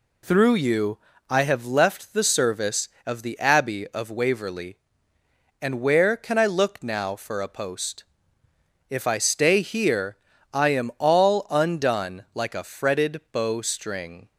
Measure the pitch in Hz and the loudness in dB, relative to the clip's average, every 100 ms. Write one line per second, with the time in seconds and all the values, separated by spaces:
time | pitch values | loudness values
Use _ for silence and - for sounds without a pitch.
0 | _ _ - 180 233 226 127 110 104 110 | _ _ 2 4 6 4 2 0 -2 -6
1 | _ _ _ 131 139 131 120 135 180 - | _ _ _ 0 2 0 0 2 2 2
2 | - 208 208 - 123 107 104 - - _ | -6 -2 0 2 2 0 -4 -4 -8 _
3 | - 120 117 - 135 151 120 101 101 - | -10 -8 -8 -2 4 4 2 -8 -6 -8
4 | 113 113 123 120 101 90 90 - _ _ | -8 -2 -2 -2 -6 -8 -12 -14 _ _
5 | _ _ _ _ _ _ 139 127 131 151 | _ _ _ _ _ _ -6 -2 2 4
6 | 190 226 - 220 220 180 202 - 120 107 | 4 0 -2 0 2 2 0 -2 -6 -4
7 | 98 101 - 104 98 - 98 92 - - | -4 -8 -8 -6 -6 -8 -10 -8 -8 -10
8 | _ _ _ _ _ _ _ _ _ 131 | _ _ _ _ _ _ _ _ _ -4
9 | 123 110 - - 151 196 180 220 202 110 | -2 0 -2 2 2 2 0 -2 0 0
10 | 95 _ _ _ _ 139 147 135 117 - | -4 _ _ _ _ 0 2 0 -4 -2
11 | 147 175 196 202 - 151 165 170 135 110 | 2 4 4 2 0 0 0 0 0 0
12 | 92 92 - - 117 95 - - 139 139 | -6 -12 -12 -6 -6 -6 -10 -2 0 0
13 | 151 151 _ 120 113 113 110 - 107 98 | -2 -4 _ -4 -2 -2 -4 -6 -8 -8
14 | 85 85 101 | -10 -16 -20